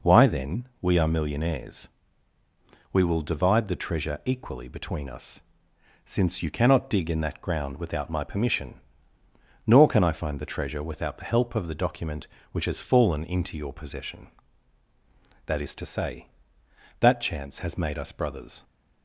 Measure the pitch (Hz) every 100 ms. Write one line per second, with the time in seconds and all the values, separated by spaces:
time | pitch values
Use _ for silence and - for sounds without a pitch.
0 | 87 92 127 78 67 98 - _ 90 87
1 | 80 80 76 73 82 71 53 - - _
2 | _ _ _ _ _ _ _ - _ 98
3 | 87 82 76 78 90 110 104 92 - 82
4 | 76 73 - 127 - 62 64 73 - 82
5 | 69 62 - - _ _ _ _ _ _
6 | - - 90 - 80 - 123 135 - 101
7 | 82 80 78 - - 82 69 76 82 76
8 | 73 78 73 98 120 - 65 60 _ _
9 | _ _ _ _ _ _ - 123 147 113
10 | 87 78 78 71 71 - 69 73 78 78
11 | 76 - - 117 120 113 85 76 90 -
12 | 80 76 - - _ 90 90 82 - 127
13 | 110 76 78 90 87 76 71 - 73 69
14 | - - - _ _ _ _ _ _ _
15 | _ _ _ _ - 76 71 - - -
16 | 82 - - _ _ _ _ _ - _
17 | 120 135 - 78 71 - 87 - 80 71
18 | 69 - 76 69 58 - _ _ _ _